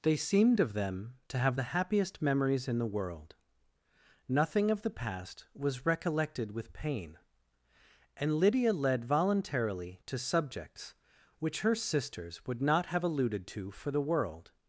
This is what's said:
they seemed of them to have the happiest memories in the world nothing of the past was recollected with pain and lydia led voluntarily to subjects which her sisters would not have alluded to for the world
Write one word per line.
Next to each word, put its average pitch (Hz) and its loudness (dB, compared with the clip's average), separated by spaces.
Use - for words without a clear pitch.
they 160 4
seemed 208 4
of 123 2
them 101 -4
to - -6
have 127 2
the 127 -4
happiest 185 0
memories 135 2
in 117 0
the 120 2
world 90 -6
nothing 185 2
of 208 0
the 220 -2
past 92 -8
was 139 -2
recollected 156 -2
with 110 -6
pain 101 -6
and 151 0
lydia 214 4
led 135 2
voluntarily 120 0
to 127 -6
subjects 123 -4
which 156 -4
her 220 4
sisters 107 -4
would 123 -4
not 151 4
have 170 -2
alluded 123 0
to 98 -8
for - -6
the 143 2
world 127 -2